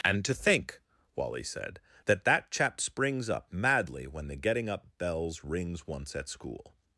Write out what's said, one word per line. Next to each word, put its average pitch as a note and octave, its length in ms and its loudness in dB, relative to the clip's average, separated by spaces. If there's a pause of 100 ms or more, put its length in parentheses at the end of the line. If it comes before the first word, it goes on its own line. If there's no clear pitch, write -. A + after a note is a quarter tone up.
"And G2 220 2
to C3+ 80 2
think," - 480 2 (340)
Wally A#1 280 -2
said, - 360 -8 (260)
"that G2 200 4
that - 260 4
chap - 300 0
springs C3 480 0
up - 220 -2
madly F#2 560 2
when D2 200 -8
the C#2+ 100 -6
getting A2+ 320 0
up G2 180 -6 (120)
bells E2 440 -2
rings E2+ 440 -4
once C#2+ 280 -8
at C#2 140 -6
school!" - 460 -12 (220)